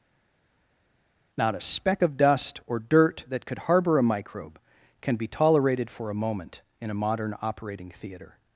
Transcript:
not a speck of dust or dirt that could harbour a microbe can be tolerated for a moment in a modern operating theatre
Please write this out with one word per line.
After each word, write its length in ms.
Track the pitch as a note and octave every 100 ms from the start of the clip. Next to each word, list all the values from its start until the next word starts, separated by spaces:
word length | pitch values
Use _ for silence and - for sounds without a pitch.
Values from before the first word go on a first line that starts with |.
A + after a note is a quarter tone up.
| _ _ _ _ _ _ _ _ _ _ _ _ _ -
not 180 | A2+
a 60 | G2
speck 420 | - - F#3+ F#3+
of 160 | E3 C3+
dust 420 | C#3+ C#3 - - -
or 120 | A#2
dirt 440 | A2+ D#3+ D#3+ - B2+
that 180 | C3 -
could 140 | A2+
harbour 380 | - F3+ F3 D3+
a 60 |
microbe 560 | A#2+ G#2+ G2 G2+ E2 D#2+ _ _ _ _
can 140 | - A2+
be 120 | A2+
tolerated 640 | - D#3 D#3 C3+ B2+ A#2
for 200 | - A2
a 60 | G#2
moment 460 | A2 G#2 E2+ - _ _
in 100 | A2
a 60 | G#2
modern 400 | G#2 A2+ G#2+ G#2
operating 480 | A2 - G#2+ G2+ F2+
theatre 480 | - G2+ F2+ E2 _ _